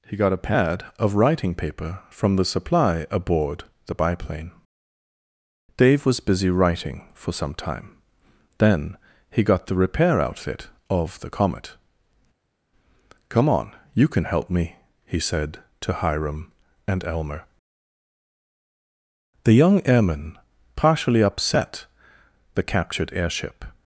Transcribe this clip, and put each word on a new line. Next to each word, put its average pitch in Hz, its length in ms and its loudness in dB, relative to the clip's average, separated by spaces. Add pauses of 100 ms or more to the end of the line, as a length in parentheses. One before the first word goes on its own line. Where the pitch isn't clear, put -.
He 104 100 -8
got 98 160 4
a 92 40 -2
pad 90 480 0 (140)
of 104 160 0
writing 107 400 2
paper 80 440 -8 (100)
from 101 260 0
the 95 100 2
supply 92 640 0
aboard 82 520 -2 (220)
the - 100 -6
biplane. 82 560 -4 (1300)
Dave 135 280 4
was 131 140 2
busy 95 300 0
writing 87 640 0
for - 180 -8
some 73 220 -8
time. - 440 -10 (600)
Then 87 400 2 (320)
he - 140 0
got 98 240 2
the 95 80 -4
repair 117 440 2
outfit - 480 -6 (220)
of 85 320 -2
the - 80 -12
Comet. - 480 -2 (1500)
"Come 131 200 2
on, 73 260 -2 (200)
you 143 140 4
can 82 160 -2
help - 260 -4
me," 87 260 -2 (280)
he - 140 -4
said 78 400 -4 (220)
to - 140 -4
Hiram 78 580 -4 (340)
and 92 180 -2
Elmer. 78 400 -6 (2000)
The 113 100 6
young 175 320 6
airman 85 520 0 (380)
partially 135 460 2
upset - 640 -2 (680)
the - 80 -2
captured - 500 -4
airship. - 520 -6 (220)